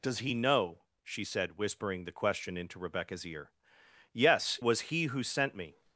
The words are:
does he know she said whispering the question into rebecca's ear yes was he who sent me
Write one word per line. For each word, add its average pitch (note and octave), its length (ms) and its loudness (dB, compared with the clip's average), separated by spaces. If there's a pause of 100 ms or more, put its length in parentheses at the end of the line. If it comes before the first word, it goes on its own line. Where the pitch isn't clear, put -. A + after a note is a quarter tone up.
does B2+ 180 -2
he B2+ 140 -2
know A#2 520 2 (180)
she - 200 -8
said F2+ 360 -2
whispering G2 460 -2
the F2+ 60 -8
question F#2+ 460 -2
into F2 220 -8
rebecca's F2+ 440 -4
ear D#2 280 -10 (640)
yes C3+ 480 4
was A#2 300 2
he E3 140 0
who B2+ 180 -2
sent C#3 320 -2
me E2 220 -10 (180)